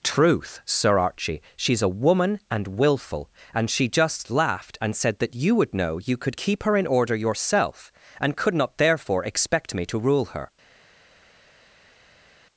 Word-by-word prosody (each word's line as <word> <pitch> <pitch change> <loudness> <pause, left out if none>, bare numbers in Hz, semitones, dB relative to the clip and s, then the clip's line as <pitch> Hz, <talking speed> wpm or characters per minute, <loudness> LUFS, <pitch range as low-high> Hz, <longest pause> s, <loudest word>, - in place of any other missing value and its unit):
"Truth, - - +2
Sir - - +3
Archie, - - -2
she's 120 -3 +1
a 100 - +3
woman 180 - +2
and 105 -3 -3
wilful, 120 - 0 0.2
and 115 0 -1
she 130 +3 +2
just 160 +2 0
laughed 160 +6 -1
and 110 0 -2
said 115 -4 0
that 120 0 -3
you 175 - +2
would 215 - +1
know 85 -4 -2
you 125 +7 -2
could 135 - -5
keep 205 0 -2
her 210 -1 +3
in 190 -4 +2
order 120 -3 +2
yourself, 110 -1 -1 0.3
and 140 +1 -1
could 215 - +1
not 155 - -1
therefore 150 - +2
expect - - 0
me 85 - -3
to 115 - -4
rule 135 +1 +2
her." - - -11
125 Hz, 160 wpm, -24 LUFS, 110-160 Hz, 0.3 s, Sir